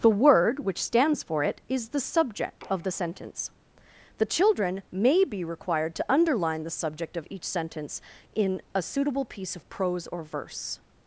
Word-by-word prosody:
The 230 Hz, -, +9 dB
word 250 Hz, +2 st, +7 dB
which 195 Hz, -10 st, -2 dB
stands 285 Hz, +6 st, +4 dB
for 155 Hz, -3 st, -1 dB
it -, -, -1 dB
is 255 Hz, -4 st, -2 dB
the 290 Hz, -, -1 dB
subject 265 Hz, -4 st, -1 dB
of 190 Hz, -3 st, 0 dB
the 190 Hz, -, -2 dB
sentence. 175 Hz, -1 st, -4 dB, 0.7 s
The 220 Hz, -, +3 dB
children 205 Hz, -, +3 dB
may 255 Hz, -, +5 dB
be 200 Hz, -, -5 dB
required 165 Hz, -1 st, -2 dB
to -, -, -2 dB
underline 235 Hz, -, +3 dB
the 165 Hz, -, -6 dB
subject 160 Hz, +1 st, -4 dB
of 165 Hz, -, -5 dB
each 195 Hz, -3 st, -10 dB
sentence 160 Hz, -4 st, -4 dB, 0.3 s
in 190 Hz, -3 st, 0 dB
a 195 Hz, -, +2 dB
suitable 275 Hz, -, 0 dB
piece 190 Hz, -6 st, -7 dB
of 175 Hz, -, -15 dB
prose 180 Hz, -2 st, -2 dB
or 175 Hz, -1 st, -6 dB
verse. 155 Hz, -, -6 dB
190 Hz, 175 wpm, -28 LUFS, 170-260 Hz, 0.7 s, The